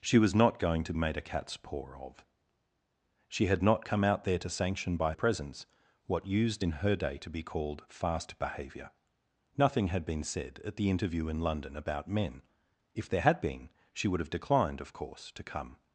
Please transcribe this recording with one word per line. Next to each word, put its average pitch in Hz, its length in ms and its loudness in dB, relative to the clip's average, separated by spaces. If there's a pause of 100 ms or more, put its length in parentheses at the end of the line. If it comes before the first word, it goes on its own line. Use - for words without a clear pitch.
She - 160 4
was 107 160 8
not 110 260 6
going 82 260 2
to - 100 -6
made 78 220 0
a - 20 -2
cat's - 380 -6
paw 67 420 -10
of. 65 240 -16 (1040)
She - 180 2
had 90 160 4
not 104 220 6
come 101 180 0
out 101 220 2
there 90 140 2
to 90 100 -6
sanction 92 480 -2
by 80 160 2
presence 78 520 -2 (400)
what 92 220 -2
used 107 380 2
in 80 180 0
her 101 160 2
day 71 220 -4
to - 100 -12
be 80 140 -6
called 76 440 -4
fast - 520 -4
behaviour. - 520 -8 (680)
Nothing 135 320 4
had 85 180 0
been 78 160 -2
said - 420 -6
at 104 120 -8
the 101 120 2
interview 85 400 0
in 78 120 -4
London 76 360 -2
about 73 320 -6
men; 92 320 -2 (540)
if 110 120 -8
there 90 140 0
had 160 200 4
been 65 280 -4 (240)
she - 160 -2
would 87 120 2
have 76 100 -4
declined, 85 500 2
of - 140 -14
course - 380 -12
to - 100 -14
come. - 340 -10 (180)